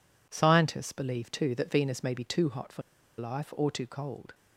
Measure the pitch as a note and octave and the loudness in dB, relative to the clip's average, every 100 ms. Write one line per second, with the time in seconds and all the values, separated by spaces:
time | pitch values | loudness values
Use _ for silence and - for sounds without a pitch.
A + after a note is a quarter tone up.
0 | _ _ _ - D#3 E3 D#3 C3+ - - | _ _ _ 2 6 8 6 -2 -8 -6
1 | C3 B2 A#2 - D3+ A#2+ - D3 C#3 B2+ | -4 -4 -6 -2 -2 0 2 2 2 -2
2 | C3 B2+ A#2+ - D#3+ B2+ - - - _ | -4 -4 -2 0 0 0 -10 -14 -16 _
3 | _ - A#2 C3 D3+ - D3 - A#2+ - | _ -10 -6 -6 -6 0 0 0 -6 -6
4 | C#3+ G2+ - - _ | -8 -8 -14 -20 _